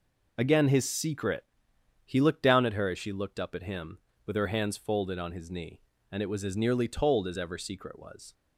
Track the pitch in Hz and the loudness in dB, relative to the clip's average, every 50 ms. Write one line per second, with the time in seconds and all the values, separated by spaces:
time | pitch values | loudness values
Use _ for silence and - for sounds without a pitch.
0 | _ _ _ _ _ _ _ - 120 131 156 156 147 135 139 135 123 - - - | _ _ _ _ _ _ _ -2 2 4 4 6 6 6 4 4 2 0 -4 -4
1 | - 165 147 - - 104 82 - _ _ _ _ _ _ _ _ _ _ _ _ | -4 -4 -4 -2 -2 -2 -2 -2 _ _ _ _ _ _ _ _ _ _ _ _
2 | _ - - 131 139 160 156 _ - 135 127 127 123 117 98 104 101 95 90 - | _ -2 2 4 4 4 2 _ 4 6 6 6 6 4 0 0 0 0 -2 -4
3 | - 104 98 95 101 95 _ - 90 - - 90 90 98 98 90 80 82 95 - | -6 -6 -4 -4 -6 -6 _ -6 -6 -6 -6 -8 -6 -6 -6 -6 -8 -10 -14 -16
4 | _ _ _ _ _ - 98 107 104 90 107 110 107 104 101 - _ - 107 104 | _ _ _ _ _ -4 0 0 0 0 0 0 0 -2 -4 -6 _ -2 0 0
5 | 98 92 92 90 87 85 87 90 82 82 90 87 82 - - - _ _ _ _ | 0 -2 -4 -4 -6 -6 -8 -10 -10 -8 -8 -8 -8 -8 -12 -18 _ _ _ _
6 | _ _ 98 101 104 92 107 101 98 101 92 104 113 120 127 123 120 117 - - | _ _ -4 -4 -2 -2 -2 -4 -4 -4 -2 2 2 2 4 2 0 -2 0 0
7 | 147 151 139 110 92 92 87 95 90 85 90 85 - - 98 - - 87 - 80 | 2 4 4 2 0 -2 -4 -6 -6 -6 -8 -10 -8 -10 -10 -10 -10 -14 -14 -14
8 | - - - - - - _ _ _ _ _ | -18 -18 -18 -20 -20 -20 _ _ _ _ _